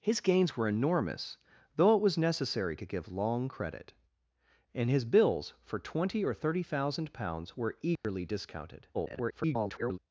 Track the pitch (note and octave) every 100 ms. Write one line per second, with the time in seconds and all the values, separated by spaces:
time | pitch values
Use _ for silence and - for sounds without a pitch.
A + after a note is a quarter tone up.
0 | - A3+ - F#3 F3 - A2 G#2+ C#3+ F3
1 | F2+ - - - _ - _ - F#3+ G#3+
2 | G3+ E3 E3 D#3+ B2+ A2+ F#2 D#2 - F#2
3 | D#2+ F#2 G#2+ A#2+ B2+ - E2+ B1+ - _
4 | _ _ _ _ _ _ _ A#2 A#2+ C#3
5 | A#2 F#3+ F3+ E2 - - - G#2 - D#3
6 | F#3 A3 E3+ G#2+ D3+ E3+ E3+ D3 C#3 C#3+
7 | D#3 - G2+ D#2+ E2+ - A2+ - E3+ E3+
8 | A2 F#2+ F2+ G#2 - E2 D2+ - - -
9 | D#2+ - A#2 - D#3+ A#2+ G2+ - A#2+ F#2
10 | _